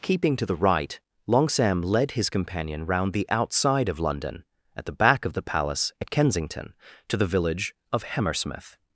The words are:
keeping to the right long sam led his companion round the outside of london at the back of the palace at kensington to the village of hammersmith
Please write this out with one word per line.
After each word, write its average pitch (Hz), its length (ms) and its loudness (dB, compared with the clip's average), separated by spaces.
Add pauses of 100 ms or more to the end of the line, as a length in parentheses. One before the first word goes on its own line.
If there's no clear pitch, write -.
keeping 175 360 2
to 113 100 -2
the 92 80 0
right 82 440 2 (280)
long 127 200 4
sam 98 360 2
led 110 280 2
his 113 200 -2
companion 80 560 -4
round 92 260 0
the 98 160 -2
outside 131 580 0
of 80 120 -4
london 73 440 -4 (320)
at - 100 -10
the 82 60 -6
back 117 340 2
of 87 80 -4
the 92 100 -4
palace 73 480 -2 (100)
at - 80 -6
kensington 98 640 -2 (340)
to 110 100 0
the 98 100 2
village 85 480 0 (180)
of 120 100 -2
hammersmith - 760 -4 (180)